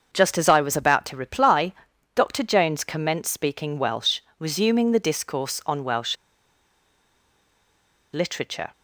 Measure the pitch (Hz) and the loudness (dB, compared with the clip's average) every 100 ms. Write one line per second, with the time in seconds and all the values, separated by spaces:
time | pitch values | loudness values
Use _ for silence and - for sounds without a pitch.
0 | _ - 190 - 165 156 143 147 143 143 | _ 2 2 4 4 4 4 0 2 2
1 | - 131 131 - 269 156 185 - _ _ | 0 -10 -10 2 4 4 0 -8 _ _
2 | _ - - - 240 208 165 151 - 156 | _ 0 0 -2 2 2 2 -2 -6 -4
3 | 156 160 - - 147 - 151 147 123 113 | -4 -4 -6 -4 -4 -4 -8 -4 -4 -2
4 | - - _ _ 160 151 220 233 233 226 | -4 -6 _ _ -6 0 2 4 2 2
5 | 156 151 - 139 135 - - 147 127 117 | 0 -4 -6 -6 -6 -6 -4 -4 -2 -2
6 | 117 - _ _ _ _ _ _ _ _ | -2 -8 _ _ _ _ _ _ _ _
7 | _ _ _ _ _ _ _ _ _ _ | _ _ _ _ _ _ _ _ _ _
8 | _ 147 175 - 127 - 80 _ | _ -4 -4 -4 -8 -8 -10 _